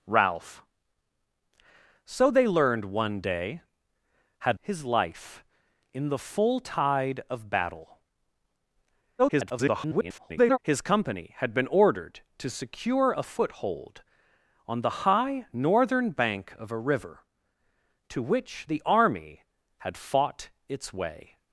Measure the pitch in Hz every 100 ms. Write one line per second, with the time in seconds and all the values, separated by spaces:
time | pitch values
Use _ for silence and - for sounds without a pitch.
0 | - 110 95 82 - - _ _ _ _
1 | _ _ _ _ _ _ _ _ _ _
2 | - - 262 262 240 170 135 113 101 101
3 | 107 104 95 87 92 165 _ _ _ _
4 | _ _ _ _ 123 107 - 180 135 117
5 | 87 - - - _ _ _ _ _ 131
6 | 143 139 - - 220 254 - - 143 139
7 | 135 127 - 127 107 101 87 82 80 -
8 | _ _ _ _ _ _ _ _ _ _
9 | _ - 277 147 110 123 143 104 156 147
10 | 90 - - 82 240 262 - 139 - 208
11 | - 98 80 - 127 113 135 175 202 98
12 | 80 - _ - 131 - 123 - 226 262
13 | 262 151 - - - - 104 80 - -
14 | _ _ _ _ _ _ - 117 113 -
15 | 190 202 262 277 226 117 143 214 254 254
16 | 240 143 117 101 98 - 110 113 123 135
17 | 92 76 _ _ _ _ _ _ _ _
18 | _ - 120 247 254 - - 147 - 208
19 | 226 95 78 76 _ _ _ _ 92 -
20 | - 139 139 - - _ _ 135 - 95
21 | 85 78 - _ _